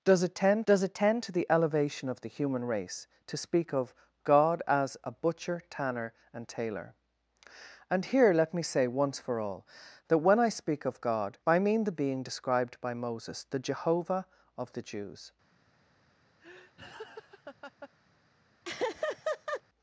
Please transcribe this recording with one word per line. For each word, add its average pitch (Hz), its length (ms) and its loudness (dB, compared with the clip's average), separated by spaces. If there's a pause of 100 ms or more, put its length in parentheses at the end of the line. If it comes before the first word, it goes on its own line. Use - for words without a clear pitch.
Does 190 200 6
it 175 100 -2
tend 208 320 2
does 196 180 6
it 185 100 -2
tend 220 300 2
to 190 100 -12
the 175 180 0
elevation 151 580 2
of 123 140 -6
the 117 60 -10
human 135 360 -4
race 107 420 -6 (220)
to 151 100 -8
speak - 340 -2
of 131 220 -2 (300)
"God" 151 420 6
as 139 380 0
a 127 80 -8
butcher, 170 580 -4
tanner 123 440 -6 (200)
and 120 140 -12
tailor? 113 480 -8 (960)
And 185 120 0
here, 240 300 6
let 160 200 2
me 170 100 -2
say 131 240 2
once 135 320 0
for 117 200 -4
all, 98 280 -8 (400)
that 165 100 4
when 190 220 4
I 233 80 4
speak - 360 -4
of 131 160 -4
God, 110 460 -2
I 165 140 4
mean 214 240 2
the 202 80 -2
being 135 320 -2
described 123 560 -2
by 123 140 -6
Moses: 120 500 -8
the 135 160 -4
Jehovah 175 680 -2 (320)
of 123 140 -10
the 120 100 -8
Jews. 101 500 -12 (4000)